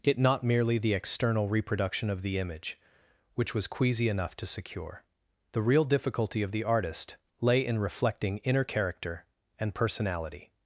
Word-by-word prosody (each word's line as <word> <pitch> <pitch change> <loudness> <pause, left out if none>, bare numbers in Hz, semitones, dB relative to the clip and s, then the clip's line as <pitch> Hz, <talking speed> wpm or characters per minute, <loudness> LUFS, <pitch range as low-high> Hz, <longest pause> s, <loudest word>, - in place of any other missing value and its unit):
It 140 -3 +3
not 130 +1 +3
merely 120 -1 +3
the 110 -1 +1
external 105 +2 +2
reproduction 105 -1 -1
of 100 -2 -3
the 95 0 -3
image, 85 -4 -6 0.6
which 120 +3 -1
was 105 -5 +1
queasy 120 -3 +2
enough 95 -5 -3
to - - -6
secure. - - -2 0.5
The 110 - -1
real 135 +8 +5
difficulty 125 -6 0
of 100 -2 -3
the 110 +1 -2
artist 110 -8 +1 0.2
lay 120 +2 +4
in 115 -2 -1
reflecting 105 0 -2
inner 135 +3 +2
character 90 -7 -4 0.3
and 105 -3 -3
personality. 95 -8 -2
110 Hz, 160 wpm, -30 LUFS, 100-120 Hz, 0.6 s, real